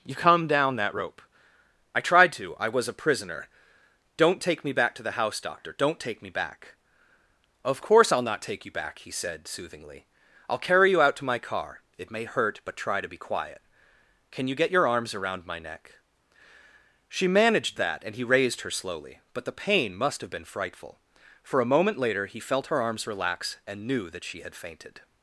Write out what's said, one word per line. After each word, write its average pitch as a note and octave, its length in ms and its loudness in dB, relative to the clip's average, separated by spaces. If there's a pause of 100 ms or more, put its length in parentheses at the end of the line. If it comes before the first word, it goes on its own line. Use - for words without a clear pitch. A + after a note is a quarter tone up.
"You C3 120 -10
come E3+ 320 4
down C#3 300 2
that G#2 180 -2
rope?" G2 280 -6 (720)
"I B2 80 0
tried F3 320 8
to. F2 220 -10
I A2 140 -4
was A#2 180 0
a A#2 60 -6
prisoner. G2+ 560 -2 (640)
Don't E3 260 4
take F3 220 -2
me D3 80 -4
back B2+ 240 0
to - 80 -14
the G#2+ 100 -4
house, A2+ 280 -2
doctor. D#2+ 320 -12
Don't - 260 0
take A2+ 240 -8
me F#2+ 60 -14
back!" - 480 -8 (880)
"Of C3+ 160 -2
course A3 320 8
I'll B2+ 100 2
not G#2+ 180 -2
take - 240 -8
you G2+ 60 -14
back," D#2 280 -8
he F2 120 -18
said, D#2+ 380 -8
soothingly. D#2 580 -14 (420)
"I'll B2 100 -2
carry F#3+ 320 6
you F3 100 4
out C#3+ 160 6
to C3+ 140 -4
my A#2+ 80 0
car. D#2+ 440 -8 (140)
It F2+ 140 -12
may A2+ 140 -8
hurt, A2+ 380 -2
but - 140 -10
try G2 240 -2
to F2+ 80 -10
be E2+ 80 -14
quiet. D#2 440 -6 (680)
Can C3 160 -6
you C3+ 80 -4
get D#3+ 160 0
your F3+ 160 4
arms A#2 280 0
around F#2+ 300 -4
my E2+ 140 -8
neck?" D#2+ 400 -16 (1120)
She - 180 0
managed G#3 500 4
that, E2+ 280 -4
and G#2+ 100 -10
he B2 80 -6
raised B2+ 380 4
her F#2 100 -8
slowly, D#2 480 -8 (140)
but - 120 -8
the - 160 -10
pain C3+ 360 2
must C3+ 240 -2
have G2 100 -10
been E2 140 -8
frightful, - 560 -10 (420)
for - 160 0
a B2 160 4
moment F#3+ 220 4
later G#2 300 0
he A2+ 120 -12
felt C3 280 -2
her D3 140 0
arms A2+ 260 -4
relax F2+ 500 -4 (100)
and G2+ 200 -10
knew A#2 240 -2
that F2 140 -12
she - 180 -12
had F2 120 -14
fainted. - 460 -16 (220)